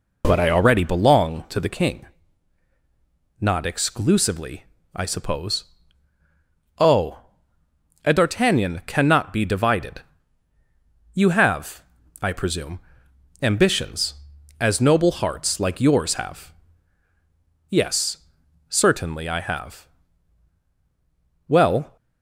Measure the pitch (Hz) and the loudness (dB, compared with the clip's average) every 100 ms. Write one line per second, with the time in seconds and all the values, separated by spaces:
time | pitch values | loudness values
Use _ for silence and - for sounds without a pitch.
0 | _ _ - 87 87 82 117 110 85 90 | _ _ 0 2 2 4 4 2 0 2
1 | 117 135 82 80 - 104 - - - 60 | 4 4 2 -6 -8 -6 -6 -2 -4 -4
2 | - _ _ _ _ _ _ _ _ _ | -18 _ _ _ _ _ _ _ _ _
3 | _ _ _ _ 104 87 82 - - - | _ _ _ _ -2 0 -4 -6 -6 -2
4 | 107 202 - 82 69 73 _ _ _ - | 2 2 2 -4 -10 -14 _ _ _ -8
5 | 92 - - 73 92 - - _ _ _ | -6 -6 -4 -6 -4 -8 -8 _ _ _
6 | _ _ _ _ _ _ _ - 160 120 | _ _ _ _ _ _ _ 2 4 4
7 | 80 - _ _ _ _ _ _ _ _ | 0 -10 _ _ _ _ _ _ _ _
8 | - 156 170 - 247 151 95 85 - - | 0 2 2 0 2 2 0 -6 -6 0
9 | 147 156 - 110 98 98 117 107 82 - | 2 2 0 -4 -2 0 0 0 -4 -16
10 | - _ _ _ _ _ _ _ _ _ | -20 _ _ _ _ _ _ _ _ _
11 | _ 185 196 175 156 76 - - _ _ | _ 0 2 4 2 0 -8 -20 _ _
12 | _ - 98 87 92 82 71 92 _ - | _ -6 -6 -4 -4 -4 -8 -14 _ -20
13 | _ _ _ _ 117 104 185 - - - | _ _ _ _ -2 2 2 0 -6 -6
14 | - - - - - - 113 98 131 160 | -8 -8 -20 -20 -20 -2 -2 2 2 4
15 | 175 - 87 65 - - 95 90 135 135 | 2 0 -4 -4 -6 -2 -4 0 2 2
16 | 78 - 50 - - _ _ _ _ _ | 0 -6 -8 -14 -20 _ _ _ _ _
17 | _ _ _ _ _ _ _ 180 - - | _ _ _ _ _ _ _ -2 0 -4
18 | - - _ _ _ _ _ - 202 - | -4 -8 _ _ _ _ _ 2 2 2
19 | 82 78 80 82 - 78 - - _ _ | -4 -6 -6 -6 -4 -8 -8 -20 _ _
20 | _ _ _ _ _ _ _ _ _ _ | _ _ _ _ _ _ _ _ _ _
21 | _ _ _ _ - 156 120 104 - _ | _ _ _ _ 0 4 4 2 -4 _
22 | _ _ | _ _